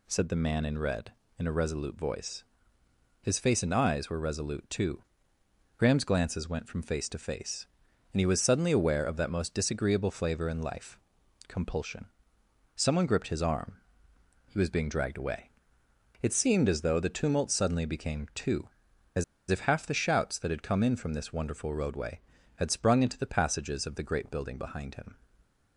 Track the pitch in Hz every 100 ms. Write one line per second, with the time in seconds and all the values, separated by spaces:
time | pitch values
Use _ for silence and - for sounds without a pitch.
0 | _ - 85 85 80 78 76 76 73 58
1 | - _ _ - 85 80 80 78 71 -
2 | 76 50 - - _ _ _ _ _ _
3 | _ _ - - 127 117 87 101 135 73
4 | - 82 78 76 73 71 - - 92 -
5 | _ _ _ _ _ _ _ _ 117 139
6 | - 92 82 - 80 82 - 87 - 76
7 | - 78 - - - - - _ _ _
8 | _ 98 92 92 - 127 175 135 80 73
9 | 76 80 80 85 85 - - 110 104 101
10 | 98 - 85 80 82 80 78 - - -
11 | _ _ _ _ - - 85 80 - -
12 | - _ _ _ _ _ _ - - 165
13 | 170 98 - 80 82 69 50 - _ _
14 | - _ _ _ _ 104 90 87 78 76
15 | 65 71 67 52 - _ _ _ _ _
16 | _ _ 117 - 262 208 110 78 80 82
17 | 87 - 151 143 139 - 92 85 80 78
18 | 82 76 76 - - 104 - _ _ _
19 | _ - 85 _ - - - 160 - 143
20 | - 151 - - 85 80 - 98 120 120
21 | 85 76 - 82 76 73 78 76 71 67
22 | 58 - _ - _ - 82 - 110 123
23 | 123 - - - 78 - 71 71 - 76
24 | 76 78 - 73 65 67 - 73 69 -
25 | - - _ _ _ _ _